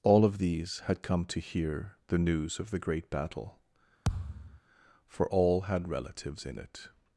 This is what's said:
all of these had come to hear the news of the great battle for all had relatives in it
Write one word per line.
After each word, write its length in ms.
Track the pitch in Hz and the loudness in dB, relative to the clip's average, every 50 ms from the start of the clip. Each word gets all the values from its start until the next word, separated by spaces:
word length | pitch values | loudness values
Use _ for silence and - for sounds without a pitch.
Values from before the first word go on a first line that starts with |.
| - | 8
all 220 | 104 101 107 110 | 8 8 10 8
of 140 | 104 101 | 6 4
these 420 | 98 92 87 85 80 82 87 - - | 2 0 2 2 0 -2 -6 -8 -8
had 200 | - - 95 - | -2 -2 -2 -2
come 240 | - - 92 87 85 | 0 0 0 0 0
to 160 | - - 85 | -2 -6 -8
hear 560 | - - - 90 82 78 76 73 - 98 - _ _ | -8 -4 -4 -2 -2 -2 -2 -4 -6 -10 -14 _ _
the 140 | _ 90 87 | _ 2 2
news 400 | 87 85 82 80 78 80 - - | 4 4 2 2 0 -4 -6 -8
of 100 | 95 107 | -6 -4
the 80 | 104 90 | -6 -4
great 320 | - - 80 82 - _ | -2 -2 -4 -4 -4 _
battle 500 | - 71 71 - - - - - - _ _ _ _ _ _ _ _ _ _ - - - - - - - - - - - _ _ _ _ _ - _ _ _ | -4 -4 -4 -6 -8 -10 -12 -12 -16 _ _ _ _ _ _ _ _ _ _ -2 -2 -2 -6 -8 -10 -12 -14 -18 -20 -20 _ _ _ _ _ -20 _ _ _
for 240 | _ - - 87 | _ -4 -4 -2
all 340 | - - 95 90 90 90 92 | 0 2 2 4 4 2 0
had 260 | 90 95 98 90 87 | 0 -2 -4 -4 -2
relatives 580 | 87 78 64 62 - - - - 69 73 - - | -4 -6 -6 -6 -8 -12 -10 -10 -10 -10 -8 -10
in 120 | 69 62 | -10 -10
it 320 | 50 - - - - - - _ _ _ _ _ | -12 -14 -16 -18 -20 -20 -20 _ _ _ _ _